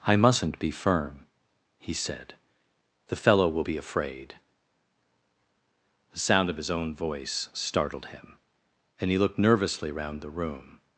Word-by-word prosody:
"I 105 - +6
mustn't 105 -7 +5
be 80 - -2
firm," 75 -3 -1 0.5
he - - -7
said. - - -5 0.7
"The - - -4
fellow 95 -3 +6
will 80 -1 -1
be 75 - -3
afraid." 65 0 -6 1.7
The - - -13
sound 95 -2 +4
of 85 - -3
his 75 +2 -5
own 85 -2 -3
voice 75 -3 -4
startled - - -2
him, - - -18 0.6
and 95 - -1
he 95 - +3
looked 100 0 +1
nervously 100 -7 +3
round 75 0 -7
the 75 - -11
room. 75 -4 -8
80 Hz, 140 wpm, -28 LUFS, 75-95 Hz, 1.7 s, I